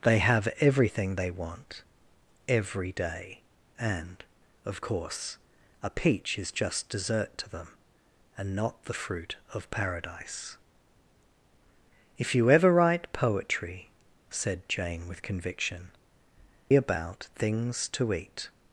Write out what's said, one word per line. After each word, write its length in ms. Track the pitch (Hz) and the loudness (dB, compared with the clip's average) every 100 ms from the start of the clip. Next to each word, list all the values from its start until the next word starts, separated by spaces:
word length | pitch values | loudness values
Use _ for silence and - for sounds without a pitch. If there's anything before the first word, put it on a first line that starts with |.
They 140 | 120 110 | 6 6
have 300 | 98 117 107 - | 6 4 2 4
everything 560 | 147 135 113 - 95 | 4 6 2 2 -2
they 140 | 95 92 | -2 -4
want, 540 | 87 82 87 - - - _ _ _ _ _ - | -4 -8 -10 -14 -18 -20 _ _ _ _ _ 0
every 440 | 120 98 101 92 | 0 0 -4 -4
day, 500 | - 87 85 87 - _ _ _ - | -4 -4 -6 -12 -18 _ _ _ -6
and, 460 | 117 90 87 87 - _ _ _ | -2 -2 -6 -14 -20 _ _ _
of 160 | 101 98 | -10 -8
course, 580 | - 98 - - - - _ _ _ _ | -4 -4 -4 -8 -10 -12 _ _ _ _
a 60 | 101 | -6
peach 500 | - 175 101 - - | 0 2 2 -2 -6
is 140 | 92 | -6
just 340 | - 95 - - | -4 -2 -4 -6
dessert 500 | 104 92 110 101 - | -6 -2 -2 -2 -8
to 100 | - | -12
them 180 | 85 80 - _ _ _ _ _ - | -12 -14 -20 _ _ _ _ _ -8
and 180 | 98 | -4
not 300 | 98 110 - | -2 -2 -4
the 80 | - | -10
fruit 420 | - - 87 82 - _ | -8 -6 -6 -6 -12 _
of 160 | 107 - | -10 -6
Paradise,"" 840 | 113 98 87 87 85 - - - - _ _ _ _ _ _ _ _ _ _ _ _ _ _ _ - | -4 -2 -4 -8 -12 -12 -12 -12 -16 _ _ _ _ _ _ _ _ _ _ _ _ _ _ _ -6
If 160 | 131 | 0
you 160 | 127 117 | 4 8
ever 220 | 156 180 | 8 8
write 400 | 175 170 170 - | 8 6 2 -4
poetry," 800 | - 120 101 - - 85 90 - _ _ _ _ | 0 2 2 -2 -4 -4 -10 -16 _ _ _ _
said 400 | - - 90 - | -6 -4 -4 -6
Jane 360 | - 87 85 | -4 -4 -6
with 160 | 85 82 | -8 -10
conviction, 680 | - 95 90 - - 87 90 - _ _ _ _ - _ _ | -6 -4 -4 -4 -6 -6 -14 -20 _ _ _ _ -20 _ _
"about 540 | 139 - 87 82 98 - | 6 6 -2 -2 -10 -16
things 520 | - 107 110 120 123 - | -2 0 0 -2 -4 -6
to 220 | - 120 | -2 0
eat." 380 | 90 - - - _ _ | 0 -4 -12 -12 _ _